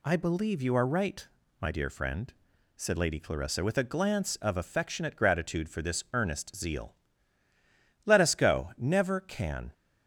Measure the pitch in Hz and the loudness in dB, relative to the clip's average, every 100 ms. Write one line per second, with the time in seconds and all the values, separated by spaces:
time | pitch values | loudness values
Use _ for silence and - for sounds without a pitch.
0 | - 175 175 175 214 185 127 123 127 170 | 0 0 0 -2 -2 0 2 2 2 0
1 | 196 - - _ _ _ 80 78 71 - | -2 -6 -18 _ _ _ -4 -2 -4 -2
2 | 67 73 123 _ _ _ _ - - 87 | -4 -4 -8 _ _ _ _ -10 -4 0
3 | 85 76 - 78 69 - 95 123 123 147 | 0 -2 -6 -4 -2 -2 0 -2 -2 -2
4 | 202 208 185 - 107 90 - 160 165 - | 0 0 -4 -4 -2 -4 -4 -4 -4 -6
5 | 156 - 104 85 80 82 78 - 80 85 | -8 2 2 2 -2 -6 -4 -6 -6 -6
6 | - 123 101 73 - - 85 71 55 _ | -4 -2 -2 -4 -8 -8 -6 -6 -8 _
7 | _ _ _ _ _ _ _ _ _ _ | _ _ _ _ _ _ _ _ _ _
8 | - 208 165 - 113 67 78 - 120 190 | 6 8 8 6 4 4 0 -4 0 2
9 | 185 190 - - 85 67 62 - _ _ | 2 -4 -6 -6 -4 -4 -8 -16 _ _